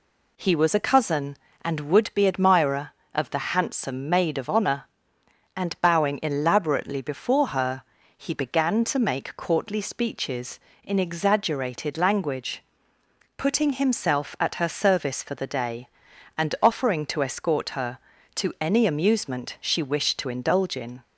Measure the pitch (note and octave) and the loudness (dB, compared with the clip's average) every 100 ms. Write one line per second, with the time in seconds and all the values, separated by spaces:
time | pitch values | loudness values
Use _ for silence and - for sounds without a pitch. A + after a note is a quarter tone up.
0 | _ _ _ _ F#3+ D#3+ D#3 - - C4+ | _ _ _ _ 0 4 4 2 4 2
1 | - D3+ C#3+ C#3+ _ _ - D3+ D3 F#3+ | 4 -2 -2 -10 _ _ -2 -2 4 4
2 | G#3+ - G3 F#3 F#3+ F3+ C#3+ C#3 D3 _ | 4 2 2 4 4 6 4 0 -6 _
3 | _ - C#3+ C#3 - F3+ E3+ - - B2+ | _ -4 -2 -4 0 0 0 -2 -4 -4
4 | C#3 F3+ E3+ C#3 B2+ G#3 F3+ C#3 - _ | 0 2 2 -2 0 0 2 -2 -6 _
5 | _ _ _ _ _ - F3 - F3 E3 | _ _ _ _ _ -6 -6 0 2 4
6 | D3 C#3+ D3+ C#3+ D#3 G3+ E3+ C#3 - C#3 | 2 -2 -4 0 2 2 2 -2 -2 -8
7 | C3 C#3 - C4+ C4+ C#3 C3 C3 _ _ | -6 -8 0 0 2 0 -2 -4 _ _
8 | _ _ - D#3+ C3 E3 D#3+ G#3+ A3+ C4+ | _ _ -8 -6 -2 0 2 0 0 0
9 | G3 C3+ - - - E3 - G#3 F#3+ - | 0 -2 -6 -12 0 0 0 -6 -6 -4
10 | A#3 - - B2 B2 - _ _ - G3 | -6 -4 -6 -6 -8 -14 _ _ -2 0
11 | F3 E3+ G3 G#3 F#3+ C#3 B2+ B2 D3+ D3 | 0 0 2 2 2 -2 -4 -4 -6 0
12 | F3+ G#3 D#3 C3 - - _ _ _ _ | 2 2 -2 -4 -6 -10 _ _ _ _
13 | _ _ _ - C#4 C#4 D4+ B3+ C4+ A#3 | _ _ _ -2 -2 2 0 2 0 2
14 | F3+ C#3+ D3 - E3 - E3+ - G3+ F#3 | 0 0 -2 -2 -2 0 -4 2 4 4
15 | C#3+ - - C3+ C3+ C#3 A#2+ A#2 B2 _ | 0 -6 -8 -6 -4 -2 -4 -6 -12 _
16 | _ - - - D#3 - A#3 - B3 D#3+ | _ -20 -10 -4 -2 4 2 4 0 0
17 | D3+ - C3+ - - D3+ - C#3+ B2 B2+ | -2 -2 -2 -2 0 0 -2 -6 -6 -8
18 | _ _ _ - F#3 - D#3 A3 G#3+ D3 | _ _ _ -4 -4 -4 2 4 4 4
19 | F#3 A3 - B2+ B2 - - - C3+ C#3+ | 2 2 0 -6 -8 -10 -4 -2 0 0
20 | - - C3 B2 C#3 F#3 F#3 C3 A#2+ B2 | 0 -2 -4 -2 2 2 0 -6 -8 -12
21 | _ | _